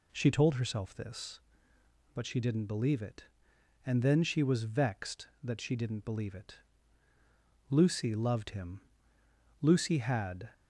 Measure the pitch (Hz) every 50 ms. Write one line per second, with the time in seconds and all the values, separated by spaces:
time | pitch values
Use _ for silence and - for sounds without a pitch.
0 | _ _ _ - - 147 127 - 147 165 143 123 123 - - 110 95 - - -
1 | - - 120 - - - - - _ _ _ _ _ _ _ _ _ _ _ _
2 | _ _ _ 123 117 - - 127 113 123 110 110 107 101 110 107 117 143 151 117
3 | 107 92 - - - _ _ _ _ _ _ _ _ _ _ _ _ 131 127 123
4 | 117 139 143 160 170 - - 156 143 131 131 117 113 110 110 139 143 113 98 _
5 | - - - - - - _ _ - 120 117 107 - - 131 117 117 107 110 104
6 | - 117 110 110 107 101 92 92 98 - - - _ _ _ _ _ _ _ _
7 | _ _ _ _ _ _ _ _ _ _ _ _ _ _ 135 147 180 180 - -
8 | - 120 107 107 113 120 123 113 107 - - 98 90 87 92 95 _ _ _ _
9 | _ _ _ _ _ _ _ _ _ _ _ _ 139 147 180 175 - - 170 143
10 | 107 123 131 113 104 92 90 90 104 113 - _ _